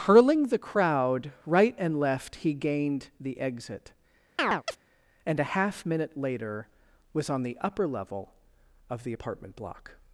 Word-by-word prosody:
Hurling 270 Hz, +8 st, +9 dB
the 240 Hz, -2 st, +2 dB
crowd 145 Hz, -10 st, +1 dB
right 190 Hz, +9 st, +6 dB
and 165 Hz, -5 st, -1 dB
left 135 Hz, -2 st, -1 dB
he 160 Hz, -3 st, 0 dB
gained 145 Hz, -2 st, -1 dB
the 135 Hz, -2 st, -7 dB
exit, 120 Hz, -3 st, -7 dB, 1.3 s
and 160 Hz, -2 st, 0 dB
a 145 Hz, -, +3 dB
half 190 Hz, +7 st, 0 dB
minute 160 Hz, -2 st, -2 dB
later 110 Hz, -6 st, -5 dB, 0.4 s
was 155 Hz, -2 st, -2 dB
on 135 Hz, -3 st, -1 dB
the 120 Hz, -1 st, -6 dB
upper 195 Hz, 0 st, -1 dB
level 100 Hz, -, -7 dB, 0.6 s
of 120 Hz, 0 st, -8 dB
the 120 Hz, -, -5 dB
apartment 115 Hz, -, -9 dB
block. -, -, -14 dB
145 Hz, 140 wpm, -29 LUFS, 130-175 Hz, 1.3 s, Hurling